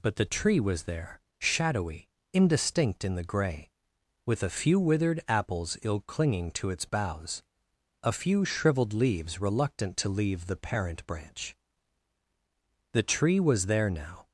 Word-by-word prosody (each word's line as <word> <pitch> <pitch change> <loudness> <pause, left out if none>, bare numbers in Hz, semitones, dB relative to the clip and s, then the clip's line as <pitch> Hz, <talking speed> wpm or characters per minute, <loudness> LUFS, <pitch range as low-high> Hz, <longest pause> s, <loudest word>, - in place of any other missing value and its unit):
But - - -1
the - - +1
tree 210 -4 +3
was 95 - -1
there... 85 -1 -9 0.2
shadowy, 90 - 0 0.3
indistinct 165 - +3
in 95 -2 -2
the 90 - -5
gray, 90 -4 -3 0.6
with 115 -5 -1
a 95 - 0
few 160 - +3
withered 165 -1 +3
apples 90 -7 -1
ill 105 -2 -2
clinging 105 - -1
to 95 - -3
its 90 -3 -4
boughs, 90 -6 -4 0.6
a - - +2
few 195 +1 +1
shriveled 130 -10 +2
leaves 95 -7 0
reluctant 105 -2 -1
to 105 - +1
leave 95 -3 -2
the 95 - -3
parent 95 -3 -5
branch. - - -9 1.4
The - - +3
tree 175 +6 +3
was 130 - +4
there 110 0 +2
now. 85 +1 -9
105 Hz, 145 wpm, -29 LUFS, 90-145 Hz, 1.4 s, was